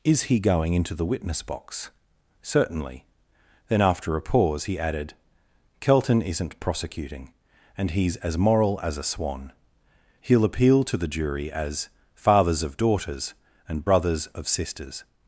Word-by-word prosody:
"Is 155 -3 +5
he 125 -3 +2
going 85 -5 +2
into 90 -1 -1
the 85 - -2
witness 85 -3 -3
box?" - - -8 0.5
"Certainly"; 70 -6 -1 0.6
then 110 -2 +3
after 90 -4 +2
a 80 - -3
pause 75 0 +1
he 95 -4 -4
added, 80 -2 -4 0.7
"Kelton 135 -4 +4
isn't 85 -5 -5
prosecuting, - - -6 0.4
and 95 -3 -2
he's 90 -1 0
as 85 -2 -4
moral 105 +1 +3
as 80 -4 -4
a 70 - -8
swan. 70 -1 -4 0.7
He'll 120 -4 +4
appeal 130 +4 +5
to - - -2
the 85 -1 -3
jury 75 -1 -4
as 75 -1 -4 0.3
fathers 90 -6 +4
of 75 -3 -6
daughters, 100 -11 -1 0.3
and 80 0 -6
brothers 85 -5 +2
of - - -12
sisters." - - -2
85 Hz, 145 wpm, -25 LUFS, 75-105 Hz, 0.7 s, Is